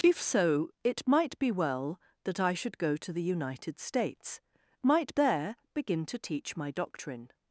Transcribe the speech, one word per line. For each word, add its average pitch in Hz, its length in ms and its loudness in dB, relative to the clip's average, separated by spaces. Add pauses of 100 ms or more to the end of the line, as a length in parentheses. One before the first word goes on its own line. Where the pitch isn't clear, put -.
If 339 160 6
so, 165 520 2 (120)
it - 220 0
might 294 320 2
be 262 140 0
well 147 480 -2 (240)
that 185 160 -2
I 180 160 2
should - 240 -6
go 151 180 2
to - 160 -8
the 175 80 -2
United 170 560 -4
States, - 640 -4 (400)
might 294 340 2
there 208 400 2 (180)
begin 165 340 -2
to - 100 -8
teach - 400 -6
my 143 120 -4
doctrine. 127 640 -8 (200)